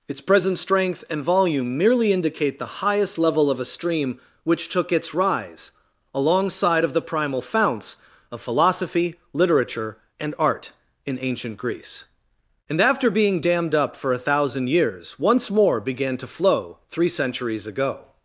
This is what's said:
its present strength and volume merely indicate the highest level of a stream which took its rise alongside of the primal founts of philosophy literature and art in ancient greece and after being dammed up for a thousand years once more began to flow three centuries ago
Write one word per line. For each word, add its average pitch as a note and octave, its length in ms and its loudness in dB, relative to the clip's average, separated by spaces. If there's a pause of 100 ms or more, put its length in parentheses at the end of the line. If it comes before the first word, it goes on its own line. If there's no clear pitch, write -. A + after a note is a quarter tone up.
its C3+ 140 -8
present F#3+ 360 2
strength F#3 520 0
and D3+ 140 -6
volume D3 540 2
merely A3+ 340 4
indicate D#3 480 0
the - 220 -10
highest G3+ 360 0
level D#3 320 4
of C3 100 0
a B2+ 60 -4
stream D3+ 540 -4 (240)
which D#3+ 260 0
took F3 240 0
its - 200 0
rise C#3 580 -2 (440)
alongside E3+ 720 2
of C#3+ 100 -2
the D#3+ 80 2
primal C#3+ 400 -4
founts D#3+ 560 0 (340)
of A#2 100 -10
philosophy E3+ 760 0 (180)
literature C3+ 640 0 (220)
and D3+ 180 -6
art D3 340 -2 (340)
in C3 160 -4
ancient A#2+ 360 -6
greece G#2 460 -6 (640)
and D#3+ 140 0
after B3+ 280 4
being G3 300 2
dammed E3+ 340 0
up C#3+ 220 0
for C3+ 160 -2
a A#2+ 120 -2
thousand C#3 440 0
years B2+ 500 -2
once A3+ 320 2
more G3 300 4
began C3 380 -4
to B2 100 -10
flow B2+ 520 0 (100)
three E3+ 180 0
centuries B2 580 -2
ago A#2 400 -4 (180)